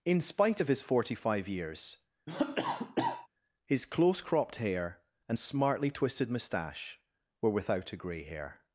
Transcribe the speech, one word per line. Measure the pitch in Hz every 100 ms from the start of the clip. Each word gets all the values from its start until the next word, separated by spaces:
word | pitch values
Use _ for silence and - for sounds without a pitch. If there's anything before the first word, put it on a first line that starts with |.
In | - 180
spite | - - 214 214
of | 147
his | 131
forty | - 123 110
five | 110 113 104 95
years, | 92 80 78 - - _ _ - 165 - - - - - - - - - _ _ _
his | _ 131 -
close | - 175 185
cropped | - 160 123 -
hair | 107 92 87 - _ _ -
and | 113
smartly | - 139 139 135 143
twisted | - 131 - 120
moustache | 120 - 98 78 - - - _ _ _ _
were | 113
without | 101 92 95 -
a | 92
grey | 90 82
hair. | 76 78 71 - _